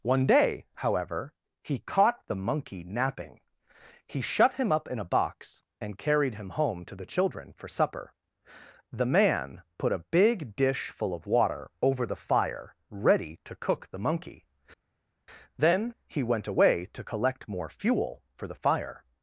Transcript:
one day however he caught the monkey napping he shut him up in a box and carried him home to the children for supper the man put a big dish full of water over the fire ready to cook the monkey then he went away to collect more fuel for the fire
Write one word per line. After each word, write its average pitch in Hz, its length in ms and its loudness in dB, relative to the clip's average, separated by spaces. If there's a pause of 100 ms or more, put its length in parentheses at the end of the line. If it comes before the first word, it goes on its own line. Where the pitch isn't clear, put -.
one 131 220 2
day 170 480 4
however 95 640 -2 (280)
he 139 140 -2
caught - 500 2
the 101 100 -2
monkey 98 480 -4
napping 95 580 -4 (680)
he 135 140 -4
shut - 320 4
him 226 180 0
up 156 160 0
in 123 100 -4
a 95 120 -6
box - 520 -2 (160)
and 104 200 -8
carried 147 360 0
him 101 140 -10
home 98 380 -2
to 104 100 -12
the 92 80 -10
children 147 480 -2
for - 160 -14
supper - 460 -2 (760)
the 120 140 0
man 120 560 0 (140)
put 127 160 0
a 90 120 -2
big 180 520 2
dish 131 320 0
full 98 260 -4
of 85 120 -10
water 98 440 2 (120)
over 127 240 2
the 92 160 -6
fire 98 520 0 (140)
ready 104 560 0
to - 100 -12
cook - 360 -4
the 95 80 -8
monkey 147 480 -4 (1120)
then 185 400 2 (100)
he - 160 -2
went 113 240 0
away 104 460 4
to - 100 -10
collect 117 460 -2
more 90 200 -6
fuel 123 540 -2 (140)
for 104 100 -8
the 80 140 -10
fire 117 440 -2 (180)